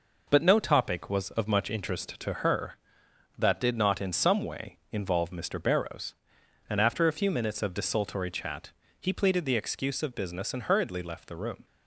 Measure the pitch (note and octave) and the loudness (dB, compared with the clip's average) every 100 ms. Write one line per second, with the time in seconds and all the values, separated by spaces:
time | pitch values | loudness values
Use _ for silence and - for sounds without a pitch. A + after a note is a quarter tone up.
0 | _ _ _ C#3+ E3+ G#3+ - C#3 - F2+ | _ _ _ 4 8 6 6 4 4 -4
1 | - G2 F#2 - G#2+ G2+ - A2 F#2 F2+ | 0 -2 0 -2 2 2 2 -6 -4 -4
2 | - - - F2 E3 A#2+ - - _ _ | -6 -8 -6 -2 0 0 -4 -14 _ _
3 | _ _ _ - G#2 F#2 B2 A#2 G#2 G2 | _ _ _ 0 2 4 0 2 2 2
4 | F#2+ - E3+ G#3 F#2+ D2+ - _ _ G#2+ | -2 0 2 2 -2 -6 -10 _ _ -6
5 | F#2+ F2 E2+ F2 - F2 A#2 D3 - - | 0 0 0 -4 -6 -2 0 0 -2 -10
6 | - _ _ _ _ _ _ G#2 A2 - | -14 _ _ _ _ _ _ 2 2 4
7 | E3 - G3+ C#3+ A2 - G2+ F2+ - A2 | 0 2 -2 0 -2 -2 -4 -2 -2 -2
8 | G2+ G2+ F2+ - D#2 D2 - _ _ _ | -2 -2 -4 -4 -6 -8 -12 _ _ _
9 | F#3 F#3 F#3+ F3+ C#3+ A#2+ - - C3+ - | -6 0 0 2 0 0 -2 -4 -4 -2
10 | C#3+ A2 F#2 F2 G2 B2+ A2+ G3+ C#3+ F2+ | -4 -4 -4 -4 -6 -6 0 0 0 -4
11 | E2+ E2 - E2 A2 G2 - _ | -6 -10 -10 -8 -6 -8 -14 _